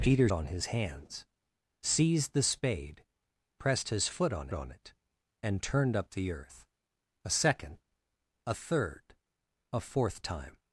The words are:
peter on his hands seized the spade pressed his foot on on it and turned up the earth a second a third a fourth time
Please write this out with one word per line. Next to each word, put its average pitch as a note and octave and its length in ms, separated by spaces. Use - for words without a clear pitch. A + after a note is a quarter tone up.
peter C3 300
on E2 160
his F2 200
hands E2 580
seized D#3+ 500
the C#3 100
spade D#2 600
pressed - 300
his G#2 180
foot E3+ 260
on D2 200
on C#2 160
it - 240
and G2 220
turned C3+ 320
up G2 160
the F#2 220
earth - 340
a - 60
second - 480
a A#2 80
third - 600
a A#2+ 80
fourth A2+ 420
time D2 380